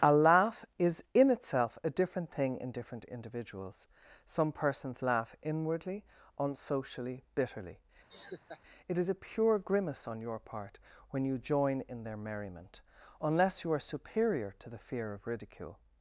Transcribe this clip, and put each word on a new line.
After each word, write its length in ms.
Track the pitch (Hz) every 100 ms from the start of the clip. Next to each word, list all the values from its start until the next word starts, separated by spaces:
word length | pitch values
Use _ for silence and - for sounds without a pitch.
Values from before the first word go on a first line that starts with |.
A 80 | 147
laugh 540 | 147 156 180 214 - - -
is 240 | 175 165 -
in 160 | 240 269
itself 480 | 233 - 131 117 -
a 80 | 160
different 420 | 160 185 - 170
thing 240 | - 135 127
in 140 | 127
different 340 | 120 113 117
individuals. 840 | - 120 113 120 110 98 95 - - - - -
Some 260 | - - 156
persons 520 | - 147 135 135 120
laugh 320 | 127 117 117 -
inwardly, 600 | 156 156 160 165 185 202 - - - -
unsocially, 840 | 143 139 - 139 131 - 123 127 _
bitterly. 460 | - 127 - 90 - _ - - - - 180 _ 156 - - -
It 100 | 175
is 140 | 180
a 60 | 190
pure 420 | - - 226 214
grimace 480 | - 202 180 131 -
on 140 | 110
your 180 | 117 110
part 400 | - 110 101 - - - -
when 140 | 139
you 120 | 135 127
join 440 | - 143 139 135 -
in 160 | 123
their 120 | 110 107
merriment, 640 | 107 107 101 85 92 - _ - - -
unless 440 | 156 160 190 -
you 80 | 170
are 80 | 151
superior 760 | - 151 - 214 226 160 101 -
to 100 | -
the 80 | 113
fear 340 | - 127 110
of 140 | 101 -
ridicule. 540 | 117 104 - 78 95 _ _